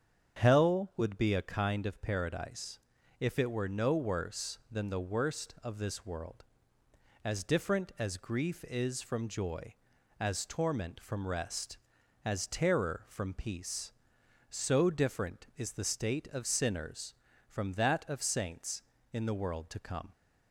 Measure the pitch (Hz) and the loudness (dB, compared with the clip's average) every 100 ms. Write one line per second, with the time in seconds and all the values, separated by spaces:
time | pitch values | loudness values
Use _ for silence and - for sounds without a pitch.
0 | _ _ _ - 120 139 170 180 196 - | _ _ _ 6 8 10 8 4 0 0
1 | 113 98 110 98 - - 101 104 101 - | 0 2 4 4 0 0 0 2 -2 -4
2 | - 98 85 87 - 123 - - _ _ | -2 0 0 -4 -8 -8 -12 -12 _ _
3 | _ _ 123 - 123 113 98 101 117 160 | _ _ 0 2 0 2 0 2 2 2
4 | 117 87 87 - - - _ 107 104 95 | 2 0 -2 -6 -8 -10 _ -4 -2 -2
5 | 90 107 147 - - - 120 104 104 - | -2 0 0 -2 -12 -10 -10 -4 -4 -4
6 | - 80 82 - - _ _ _ _ _ | -8 -8 -8 -14 -20 _ _ _ _ _
7 | _ _ 110 104 - 160 - 196 180 - | _ _ -4 -4 0 0 2 -2 -2 -4
8 | 107 90 - 117 165 170 - 123 127 127 | -4 -4 -2 0 0 -4 -4 0 0 -2
9 | - 117 113 110 92 80 - - _ _ | -4 -4 -2 -2 -2 -4 -10 -18 _ _
10 | _ _ 104 95 - - 165 139 87 - | _ _ -2 -2 -4 -2 0 0 -4 -8
11 | - 104 95 85 85 - - - _ _ | -6 -4 -2 -2 -2 -6 -8 -14 _ _
12 | _ _ 107 98 - - 170 170 87 - | _ _ -2 -2 -4 0 2 4 2 -2
13 | - - 95 92 117 87 90 - - _ | -10 -6 -6 -4 -6 -6 -6 -8 -8 _
14 | _ _ _ _ _ - - 135 180 147 | _ _ _ _ _ -6 4 6 6 4
15 | 135 - 90 90 - - 113 - 98 - | 0 2 -4 -4 -18 -8 -8 -2 -4 0
16 | 110 139 - 135 120 - 127 87 78 - | 0 -2 -4 -6 -2 0 2 0 -4 -10
17 | - _ _ _ _ - 98 92 120 156 | -14 _ _ _ _ -4 -2 2 2 2
18 | - 139 - 127 90 82 - - _ _ | -2 -4 0 0 -2 -6 -8 -10 _ _
19 | _ 120 110 101 95 80 82 - - 85 | _ -4 -2 0 -2 -2 -6 -10 -6 -6
20 | 98 - _ _ _ | -8 -18 _ _ _